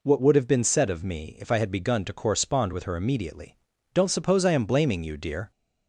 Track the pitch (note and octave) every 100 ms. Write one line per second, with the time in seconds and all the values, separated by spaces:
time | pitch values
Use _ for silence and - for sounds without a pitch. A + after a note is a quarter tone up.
0 | C3+ C#3 C3 D3 B2 C3 A#2 - A#2+ E2+
1 | F#2+ D#2+ D#2 - - A2+ G#2+ G2 F2+ A#2
2 | - - A2+ F#2+ - C3+ G#2 F2 G2 E2+
3 | G#2 C3+ E2 D2+ D#2 _ _ _ _ -
4 | F#3 - E3+ F#3+ F3+ D3+ G2 C3 D#3 F#2
5 | D#2+ D2 E2 D2+ A2 _ _ _